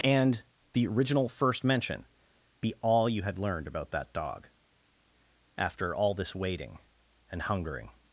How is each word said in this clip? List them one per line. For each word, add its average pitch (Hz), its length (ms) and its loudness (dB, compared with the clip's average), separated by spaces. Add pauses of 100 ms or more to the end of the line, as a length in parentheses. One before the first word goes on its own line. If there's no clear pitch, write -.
And 131 400 4 (320)
the 120 140 2
original 131 420 2
first - 340 0
mention 127 420 0 (560)
be 110 200 -2
all 113 280 4
you 107 140 -2
had 92 160 -4
learned 87 300 -2
about 73 240 -6
that 73 200 -4
dog, 78 360 -8 (1080)
after 90 380 -2
all 101 200 2
this 95 200 -4
waiting 92 440 -6 (520)
and 87 120 -6
hungering. 78 480 -4 (220)